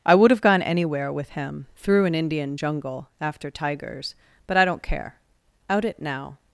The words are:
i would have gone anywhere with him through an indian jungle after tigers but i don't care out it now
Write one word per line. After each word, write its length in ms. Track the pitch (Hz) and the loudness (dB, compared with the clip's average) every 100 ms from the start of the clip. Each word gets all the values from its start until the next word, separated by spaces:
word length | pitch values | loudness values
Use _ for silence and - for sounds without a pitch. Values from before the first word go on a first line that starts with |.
i 100 | - | 6
would 160 | 185 233 | 8 8
have 100 | 240 | 6
gone 220 | 214 190 | 4 2
anywhere 500 | - 175 170 143 139 | 2 -2 0 -2 -4
with 200 | 143 143 | -6 -8
him 340 | - 139 147 139 - | -10 -8 -10 -14 -8
through 300 | - 202 185 | 2 2 4
an 80 | |
indian 440 | 160 160 156 139 143 | 0 -2 -2 -4 -4
jungle 520 | 151 151 135 131 135 _ | -4 -4 -6 -10 -14 _
after 300 | 151 - 143 | -8 -6 -12
tigers 640 | - 147 147 - 131 - - _ _ - | -6 -4 -4 -8 -10 -12 -14 _ _ -2
but 100 | 185 | 2
i 80 | |
don't 180 | 185 170 | 2 0
care 340 | - 143 - _ _ _ _ _ - | -4 -6 -6 _ _ _ _ _ -2
out 160 | 202 | -2
it 160 | 220 - | -2 -6
now 360 | 147 135 139 139 _ | -8 -8 -10 -18 _